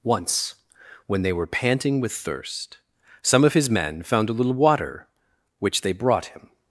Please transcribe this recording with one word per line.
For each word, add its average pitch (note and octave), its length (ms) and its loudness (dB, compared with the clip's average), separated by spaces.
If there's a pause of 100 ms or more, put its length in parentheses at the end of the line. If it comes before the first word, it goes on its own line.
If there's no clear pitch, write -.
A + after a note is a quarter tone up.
Once, - 520 -2 (500)
when G2 160 0
they F#2 120 0
were E2+ 120 -2
panting C3 540 0
with A#2 120 -2
thirst, - 680 -10 (440)
some C3 220 6
of D3 100 4
his C#3+ 160 2
men D#2+ 320 -2
found A2 300 0
a - 20 -4
little B2 200 0
water, C3 540 0 (520)
which - 220 -2
they F#2+ 120 -2
brought G#2+ 340 0
him. - 240 -20 (200)